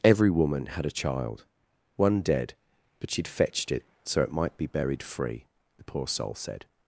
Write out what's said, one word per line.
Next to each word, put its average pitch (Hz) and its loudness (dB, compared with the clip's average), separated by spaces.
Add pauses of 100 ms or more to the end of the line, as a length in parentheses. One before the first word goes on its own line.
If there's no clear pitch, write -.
Every 107 8
woman 73 2
had 73 -6
a 71 -2
child, 64 -4 (500)
one 101 4
dead, 69 0 (460)
but - -8
she'd - -4
fetched - 0
it, 64 -4 (180)
'so - 0
it 67 0
might 78 -2
be 78 -4
buried 69 -4
free,' 58 -8 (320)
the - -20
poor - -6
soul 52 -6
said." - -12 (220)